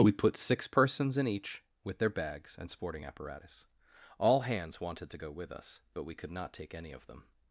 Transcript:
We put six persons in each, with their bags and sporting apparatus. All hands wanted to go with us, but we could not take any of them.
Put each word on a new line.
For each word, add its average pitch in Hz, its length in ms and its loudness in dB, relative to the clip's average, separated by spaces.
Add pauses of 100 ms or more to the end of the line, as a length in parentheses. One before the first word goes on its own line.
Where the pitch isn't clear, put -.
We 104 80 10
put 107 240 4
six - 320 2
persons 135 480 4
in 135 120 2
each, 101 360 -4 (200)
with 98 160 -6
their 110 100 4
bags 76 480 -6
and 87 140 -8
sporting 80 340 -6
apparatus. 71 640 -12 (520)
All 123 240 6
hands 98 380 -2
wanted 85 300 -6
to - 80 -12
go 76 160 -8
with 76 200 -10
us, - 300 -10 (140)
but 80 80 -6
we 80 120 -8
could - 160 -10
not 87 220 -6
take 80 220 -12
any 82 180 -10
of - 140 -16
them. 62 180 -16 (260)